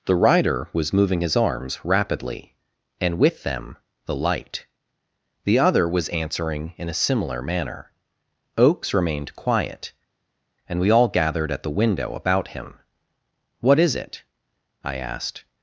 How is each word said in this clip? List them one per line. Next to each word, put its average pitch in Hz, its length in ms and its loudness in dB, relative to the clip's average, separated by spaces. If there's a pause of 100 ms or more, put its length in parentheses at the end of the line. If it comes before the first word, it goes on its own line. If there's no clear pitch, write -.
The 92 100 2
rider 95 580 2
was 80 200 -2
moving 95 280 2
his 85 160 0
arms 65 460 -2
rapidly, 82 720 -2 (440)
and 85 200 -2
with 147 240 2
them 62 340 -6 (300)
the 76 80 -2
light. 76 500 -4 (800)
The 110 140 2
other 135 280 2
was 85 220 0
answering 80 680 -4
in 85 120 -6
a - 40 -6
similar 73 500 -2
manner. 80 480 -6 (680)
Oakes 143 380 2
remained 78 400 -2
quiet, - 580 -4 (760)
and 87 100 0
we 95 120 4
all 120 160 6
gathered 80 420 0
at 69 140 -4
the 76 120 -4
window 82 380 0
about 92 340 0
him. - 280 -12 (880)
"What 135 180 6
is 165 160 2
it?" - 260 -8 (600)
I 67 140 -6
asked. 60 460 -8 (200)